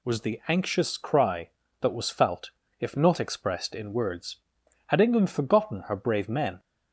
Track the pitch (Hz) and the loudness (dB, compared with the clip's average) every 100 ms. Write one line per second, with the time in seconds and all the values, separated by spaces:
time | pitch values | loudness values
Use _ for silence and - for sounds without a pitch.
0 | 127 113 110 113 - 175 180 - 165 - | -2 -2 -2 -6 0 0 0 -2 -2 -4
1 | - 151 113 87 82 _ _ _ 123 110 | 0 2 2 0 -10 _ _ _ -4 -2
2 | - - 117 87 - _ _ _ 123 139 | -8 0 0 0 -12 _ _ _ -6 2
3 | 165 165 - - 98 90 - 117 104 110 | 2 2 -4 -4 -4 -4 -6 -10 -6 -4
4 | 107 87 - - _ _ _ _ - 156 | -2 -4 -12 -18 _ _ _ _ -2 2
5 | 233 233 185 - 135 208 214 98 - 101 | 4 4 2 0 4 2 2 -10 -6 -4
6 | 120 104 98 123 120 92 _ _ _ | 0 0 -2 -2 -4 -6 _ _ _